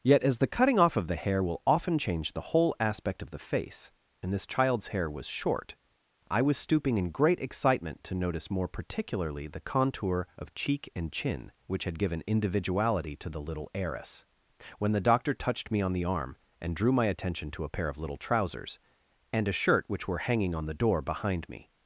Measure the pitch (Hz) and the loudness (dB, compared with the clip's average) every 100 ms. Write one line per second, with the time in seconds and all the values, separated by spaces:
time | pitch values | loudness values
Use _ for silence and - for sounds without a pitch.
0 | 123 139 139 123 135 - 262 226 170 - | 6 6 6 2 0 4 4 6 4 4
1 | 82 85 - 95 90 82 - 156 - 160 | -2 -2 0 2 0 0 2 2 2 0
2 | - 82 - - - 165 165 - 110 104 | 0 -2 -2 -6 0 4 4 2 -2 0
3 | 101 - - - - 131 - - - _ | -4 -4 -10 -12 -4 -4 -4 -12 -16 _
4 | _ _ 90 98 - - 131 120 - 98 | _ _ -4 -4 -2 0 2 0 -2 -2
5 | 82 73 - - 175 110 - - _ _ | -2 -4 -8 -4 -2 -2 -6 -20 _ _
6 | _ _ _ 107 139 143 - 156 139 110 | _ _ _ 2 2 2 2 2 4 2
7 | 90 80 156 180 - - 135 131 82 - | 0 4 2 2 -2 0 2 2 -2 -8
8 | - 92 90 80 - 95 90 - - - | -6 0 0 -2 -2 -2 -2 -6 -6 -6
9 | 220 104 82 73 76 85 - 135 131 - | -4 -2 -2 -4 -8 -8 -2 0 0 0
10 | 98 90 90 - - - - 143 - 90 | 0 0 -2 -10 -12 -6 -2 -2 -4 -6
11 | 80 - 139 71 52 _ - 92 92 82 | -4 -4 -4 -4 -8 _ -6 -4 -4 -2
12 | 95 82 - 110 101 98 92 92 113 98 | -2 -2 0 0 2 0 0 2 2 0
13 | 76 71 87 78 76 76 - 101 90 58 | -2 -8 -8 -6 -6 -6 -6 -4 -4 -4
14 | - - _ _ _ _ - - 104 107 | -10 -14 _ _ _ _ -20 -2 0 4
15 | 95 120 - 131 - 120 - 107 95 90 | 4 4 2 -2 -2 -2 0 0 2 0
16 | 87 90 67 - _ _ 87 82 113 131 | 0 -2 -4 -10 _ _ -6 2 2 4
17 | 110 90 92 85 76 - 76 - 80 69 | 2 0 -4 -4 -8 -6 -6 -2 -2 -4
18 | 78 71 - 117 92 67 - - _ _ | -6 -8 -2 0 0 -4 -10 -14 _ _
19 | _ _ _ 113 101 92 - 123 - 98 | _ _ _ -2 0 0 2 2 0 -4
20 | - 87 - 117 92 82 78 76 117 87 | -2 -2 0 0 0 0 -4 0 2 2
21 | 69 82 104 90 - 58 - _ | 0 -2 -2 -2 -4 -14 -16 _